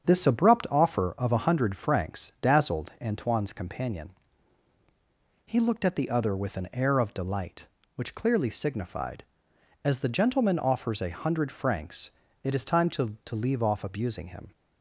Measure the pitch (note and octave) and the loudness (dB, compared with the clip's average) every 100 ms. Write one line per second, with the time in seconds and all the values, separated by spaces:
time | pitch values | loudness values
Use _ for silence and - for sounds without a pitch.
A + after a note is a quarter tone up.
0 | - F3+ C#3+ A2+ G3 A#3 - C#3+ D#3+ - | 4 4 4 6 6 6 2 2 4 2
1 | F#2 - B2 A#2 - E3 A2 F#2+ - C3+ | -2 -2 0 2 2 2 0 -2 0 0
2 | D#2+ - - _ B2 D3 - D#2+ D#2 - | 0 -6 -8 _ 4 4 4 -2 -6 -8
3 | A#2 G#2 - A#2 G2+ - F2+ - C3 F2+ | -6 -4 -2 -2 -2 -6 -8 -6 -6 -6
4 | D2+ _ _ _ _ _ _ _ _ _ | -10 _ _ _ _ _ _ _ _ _
5 | _ _ _ _ _ A#3 A#3 A3+ F#3+ - | _ _ _ _ _ 0 0 0 0 0
6 | C3 A#2+ G#2+ F#2+ G2 - F#2 B2 C3+ C#3 | 0 0 0 -2 -4 -4 -6 0 2 2
7 | A2 - F2+ G2 F2 - - _ _ - | 0 -2 -4 -4 -6 -12 -20 _ _ -10
8 | A#2+ - A3+ A#3 B2+ - D3+ B2 F#2 - | -8 -4 0 0 0 -2 -4 -4 -8 -6
9 | B1+ - - _ _ _ _ _ C#3 C3 | -8 -10 -20 _ _ _ _ _ -2 0
10 | B2+ A#2 A#3 C4+ A3 F3 C3 B2+ - G#2+ | 0 2 2 2 2 2 0 0 -2 -2
11 | F2+ E2+ D#3+ D#3+ D3 - C3+ F2+ D2+ - | -4 -4 -2 0 -2 -2 -2 -2 -4 -6
12 | - _ _ _ C3+ C3+ - E3+ E3+ - | -6 _ _ _ -2 -2 2 2 2 0
13 | A#2 G#2+ - A2+ B2+ C3 A2+ G#2 - G2 | -4 -6 -8 -4 -2 0 0 0 -4 -4
14 | A#2+ G2 F2 F#2 - _ _ _ | -4 -4 -8 -12 -14 _ _ _